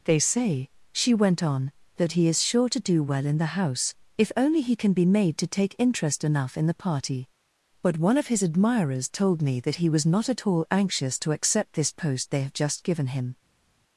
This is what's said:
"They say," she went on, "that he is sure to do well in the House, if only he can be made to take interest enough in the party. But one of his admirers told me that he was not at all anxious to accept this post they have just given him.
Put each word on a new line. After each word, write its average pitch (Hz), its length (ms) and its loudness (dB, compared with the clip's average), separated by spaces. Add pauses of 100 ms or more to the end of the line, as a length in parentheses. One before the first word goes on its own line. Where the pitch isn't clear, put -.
"They 160 140 4
say," 156 500 0 (220)
she - 220 0
went 202 300 4
on, 139 280 -2 (260)
"that 170 160 0
he 170 140 4
is 160 140 2
sure 240 280 0
to 240 100 -4
do 170 240 2
well 139 220 -2
in 147 120 0
the 160 200 -2
House, 151 360 -2 (240)
if 214 180 2
only 302 260 2
he 240 140 0
can 202 180 0
be 175 120 4
made 190 320 2
to 170 100 -4
take 196 300 -2
interest 233 460 0
enough 147 340 0
in 156 80 0
the 170 80 0
party. 135 540 -4 (560)
But 170 160 0
one 196 180 4
of 294 100 0
his 220 160 0
admirers 170 680 0
told 185 320 0
me 135 200 0
that 147 140 -2
he 170 140 0
was 151 160 2
not 190 240 2
at - 160 -4
all 170 260 0
anxious 185 480 -2
to 156 120 -2
accept - 420 -2
this 151 180 -2
post 131 400 -4
they 139 100 -2
have 135 120 -6
just - 300 -2
given 160 240 -2
him. 127 280 -6 (600)